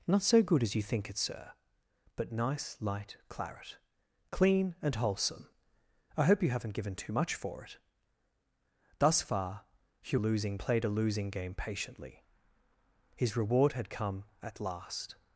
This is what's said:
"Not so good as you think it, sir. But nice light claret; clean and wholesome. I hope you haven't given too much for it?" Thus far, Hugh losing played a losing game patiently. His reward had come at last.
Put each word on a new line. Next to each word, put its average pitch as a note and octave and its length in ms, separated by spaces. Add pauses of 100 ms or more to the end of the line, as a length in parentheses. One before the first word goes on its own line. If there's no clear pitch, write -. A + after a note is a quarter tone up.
"Not F#3+ 140
so A3+ 220
good D#3 200
as G#2 120
you A2+ 60
think G#2 280
it, G#2 80
sir. - 360 (600)
But A2+ 160
nice A#2+ 500
light G2+ 360 (120)
claret; - 480 (520)
clean F#3+ 520
and C#3+ 140
wholesome. - 540 (680)
I C#3+ 100
hope G3 180
you D3+ 60
haven't A#2+ 260
given G2+ 200
too - 160
much C3 220
for - 300
it?" - 140 (1200)
Thus D#3 220
far, G2 440 (360)
Hugh - 180
losing G#2 420
played A#2 260
a A2 40
losing G#2 420
game F#2 240
patiently. - 680 (920)
His A2+ 180
reward B2 380
had B2 160
come G2 340 (180)
at G#2+ 200
last. - 560 (180)